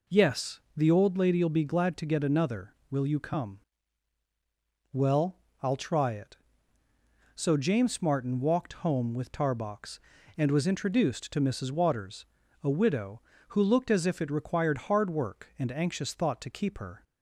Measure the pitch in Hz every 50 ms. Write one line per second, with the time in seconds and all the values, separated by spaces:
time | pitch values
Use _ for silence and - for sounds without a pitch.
0 | _ _ 170 208 196 147 117 - - - - - _ _ _ 147 151 156 165 185
1 | 196 202 180 190 185 185 175 175 175 165 151 160 151 139 156 175 175 180 160 -
2 | 170 147 156 147 143 143 143 156 170 135 117 98 92 - _ _ _ _ 135 139
3 | 139 143 151 143 - - - 117 120 101 98 98 _ _ _ _ _ _ _ _
4 | _ _ _ _ _ _ _ _ _ _ _ _ _ _ _ _ _ _ - 131
5 | 139 135 139 147 165 185 - _ _ _ _ _ - 131 139 135 - - 175 151
6 | 139 123 110 104 101 _ - _ _ _ _ _ _ _ _ _ _ _ _ _
7 | _ _ _ _ _ _ _ - - 180 156 147 127 165 202 233 254 240 - -
8 | 185 156 143 135 120 123 127 127 131 151 165 175 - - - - - 170 143 127
9 | 120 117 117 127 120 - - - 147 135 131 113 113 104 104 - - - - -
10 | _ - - - - - - - 151 139 143 147 131 180 196 - - 202 185 254
11 | 220 135 113 - - - - 151 139 135 127 - 135 127 135 160 175 170 139 113
12 | 98 95 - - - _ _ _ _ _ _ _ - 143 139 160 226 226 156 117
13 | 101 98 104 - _ _ _ - _ _ - 208 202 196 233 254 254 - 220 185
14 | 160 185 170 - 165 143 143 151 - - - 170 165 160 147 - - - 202 208
15 | 214 185 160 156 131 98 92 _ - - _ - 135 117 123 151 170 175 - -
16 | 143 - - - 170 151 120 - - 120 - - 202 196 - - 104 90 87 -
17 | _ _ _ _